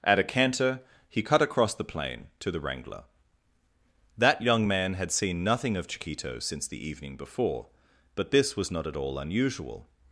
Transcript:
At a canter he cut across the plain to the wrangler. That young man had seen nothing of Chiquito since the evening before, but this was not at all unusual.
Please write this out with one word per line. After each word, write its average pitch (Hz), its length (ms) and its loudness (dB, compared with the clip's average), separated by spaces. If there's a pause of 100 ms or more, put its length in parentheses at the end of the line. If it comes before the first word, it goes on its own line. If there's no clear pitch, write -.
At 101 160 8
a 95 40 4
canter 127 580 0 (280)
he 113 120 -2
cut 151 200 4
across 127 320 4
the - 100 -6
plain 65 440 -8 (120)
to 98 120 -4
the 82 100 -4
wrangler. 65 440 -8 (1120)
That 123 240 4
young 113 280 4
man 95 280 2
had 92 160 -4
seen 90 320 0
nothing 110 340 0
of 85 100 -4
Chiquito 71 520 -8
since - 280 -6
the 62 200 -10
evening 69 280 -10
before, 71 520 -4 (480)
but - 160 -2
this 139 240 4
was 95 160 -2
not 80 160 -4
at 71 80 -8
all 69 240 -4
unusual. 80 680 -4 (240)